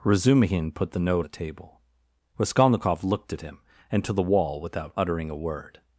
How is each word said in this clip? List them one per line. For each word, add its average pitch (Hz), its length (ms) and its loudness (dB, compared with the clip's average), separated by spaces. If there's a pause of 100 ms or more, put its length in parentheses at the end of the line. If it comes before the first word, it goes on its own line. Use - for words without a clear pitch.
Razumihin 95 680 4
put - 180 -4
the - 80 -4
note 87 260 0
the 78 60 -6
table. - 540 -14 (560)
Raskolnikov 113 680 2
looked 98 300 -4
at - 80 -10
him 78 180 -14 (320)
and 104 140 0
to 107 80 -4
the 95 80 0
wall 85 400 0
without 80 340 -8
uttering 85 340 -2
a 76 60 -8
word. 76 440 -10 (200)